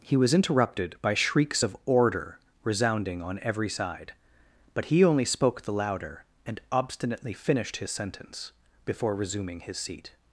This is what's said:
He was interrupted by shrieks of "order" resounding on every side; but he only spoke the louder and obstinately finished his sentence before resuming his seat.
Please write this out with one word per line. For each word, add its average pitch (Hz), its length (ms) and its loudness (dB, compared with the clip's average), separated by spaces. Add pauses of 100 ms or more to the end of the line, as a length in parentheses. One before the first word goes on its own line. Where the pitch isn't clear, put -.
He - 160 0
was 127 160 6
interrupted 127 680 2
by 107 120 0
shrieks - 500 0
of 101 240 -2
"order" 120 540 2 (240)
resounding 107 580 0
on 92 180 -6
every 107 300 -2
side; 85 440 -8 (600)
but - 120 -2
he 165 180 6
only 147 220 4
spoke - 360 0
the 104 120 -6
louder 98 520 -6 (200)
and 110 160 -10 (100)
obstinately 127 640 -4
finished - 440 0
his - 140 -8
sentence - 640 -10 (320)
before 107 300 -2
resuming 98 440 -4
his 92 180 -12
seat. - 360 -12 (200)